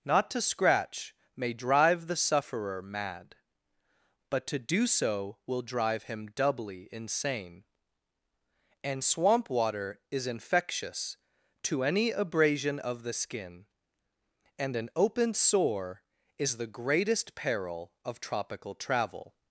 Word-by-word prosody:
Not - - +3
to - - -2
scratch - - +2 0.2
may 120 -2 -3
drive 150 +8 +4
the 175 - -3
sufferer 110 - 0
mad, 95 -3 -8 0.9
but - - -3
to 145 - -2
do 170 - +1
so 100 - +4
will 125 -1 -3
drive 110 -3 -2
him 110 -2 -9
doubly 110 -6 -3
insane; 110 -5 -4 1.2
and 135 -1 -3
swamp 205 - +4
water 110 -5 -2
is 135 -2 -3
infectious 175 - -2 0.5
to 145 -7 -1
any 205 - +2
abrasion 150 -7 +1
of 125 -2 -6
the 120 0 -5
skin, 95 -7 -4 0.9
and 135 -2 -4
an 115 0 -4
open 230 +1 +2
sore 100 - +5 0.4
is 135 -5 +1
the 120 -1 -6
greatest 150 - 0
peril 85 -2 -5
of - - -8
tropical - - -7
travel. - - -3
125 Hz, 120 wpm, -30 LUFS, 105-150 Hz, 1.2 s, sore